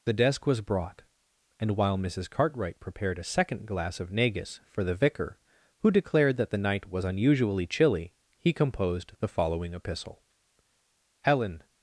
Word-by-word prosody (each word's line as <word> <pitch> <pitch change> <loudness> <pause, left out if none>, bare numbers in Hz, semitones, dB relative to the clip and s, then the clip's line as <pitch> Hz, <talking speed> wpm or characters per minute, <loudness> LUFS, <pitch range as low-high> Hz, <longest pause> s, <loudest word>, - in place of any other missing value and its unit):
The 115 - +1
desk 130 +6 +3
was 135 -6 +3
brought; 95 -4 -4 0.6
and 110 -2 -1
while 100 -2 +3
Missus 95 -1 -4
Cartwright - - -1
prepared 95 -3 -5
a - - -9
second 180 - -1
glass 90 -3 -4
of 90 0 -7
negus 115 +2 0
for 105 - -4
the 90 -1 -1
vicar, 145 +10 0 0.4
who 220 - +6
declared 155 -9 +4
that 120 -3 0
the 105 - -1
night 100 0 -1
was 95 0 -3
unusually 100 -1 +3
chilly, 90 - +2 0.2
he 170 - +2
composed 95 - -1
the - - -1
following 85 +1 -2
epistle: 90 - -9 1.0
"Helen! 115 - +2
100 Hz, 155 wpm, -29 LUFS, 90-130 Hz, 1.0 s, who